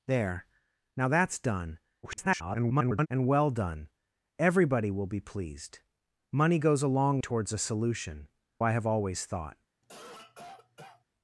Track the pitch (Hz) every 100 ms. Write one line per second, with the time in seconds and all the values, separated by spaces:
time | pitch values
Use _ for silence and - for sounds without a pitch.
0 | - 131 98 90 - _ _ _ _ -
1 | 131 156 180 - 123 95 85 82 _ _
2 | - - 190 185 85 110 117 135 135 107
3 | 151 131 127 143 151 113 92 78 76 _
4 | _ _ _ - 170 180 160 127 104 98
5 | 98 101 - 104 82 71 - - _ _
6 | _ _ _ 131 160 170 156 147 139 131
7 | 139 135 - 117 101 107 - 107 117 113
8 | - 76 73 _ _ _ 117 113 110 110
9 | 98 92 - 95 78 - _ _ _ -
10 | - - - - - - _ - - -
11 | _ _